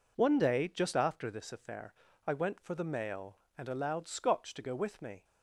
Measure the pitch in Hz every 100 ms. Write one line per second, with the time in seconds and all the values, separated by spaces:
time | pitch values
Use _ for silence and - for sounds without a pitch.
0 | _ - 254 294 147 123 175 - 175 -
1 | 147 - 120 107 - 120 - 107 107 _
2 | _ _ - 143 180 202 - 170 165 135
3 | 107 98 98 - _ - 131 127 143 160
4 | 165 - 262 - - - 127 131 202 -
5 | 131 98 _ _